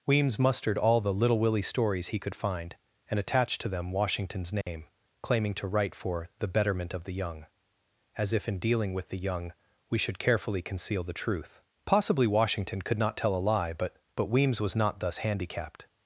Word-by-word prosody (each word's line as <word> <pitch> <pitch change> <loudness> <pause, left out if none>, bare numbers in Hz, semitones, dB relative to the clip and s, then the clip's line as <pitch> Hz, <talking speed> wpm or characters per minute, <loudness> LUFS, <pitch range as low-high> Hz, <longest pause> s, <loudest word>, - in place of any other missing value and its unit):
Weems 140 -5 +4
mustered 130 -5 +3
all 115 +1 +5
the 100 -3 0
"Little 115 +4 +4
Willie" 110 -1 +2
stories 100 -4 +1
he 105 - -3
could 100 -1 -6
find, 90 -6 -4 0.3
and 105 - 0
attached 125 +4 +2
to 115 - -2
them 90 -1 -4
Washington's 95 -2 -1
name, 90 -6 -5 0.4
claiming 110 -4 +1
to 100 - -4
write 100 0 0
for 85 -1 -5
"the 105 - -1
Betterment 95 -3 0
of 90 - -6
the 95 +1 -8
Young," 85 -5 -6 0.7
as 105 0 +1
if 110 - 0
in 100 -4 -2
dealing 110 -1 0
with 95 -1 -5
the 95 - -5
young 90 -2 -4 0.4
we - - +2
should - - 0
carefully 95 -4 +1
conceal 95 0 0
the 85 0 -7
truth. - - -4 0.2
Possibly 195 -10 +5
Washington 105 -3 +2
could 120 +5 -1
not 110 0 +1
tell 105 -4 +1
a 90 +1 -2
lie, 90 -6 +1
but - - -4 0.2
but - - 0
Weems 125 +2 +3
was 105 -2 +1
not 105 -2 +1
thus 90 - 0
handicapped. 100 -5 -4
100 Hz, 195 wpm, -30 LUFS, 90-110 Hz, 0.7 s, all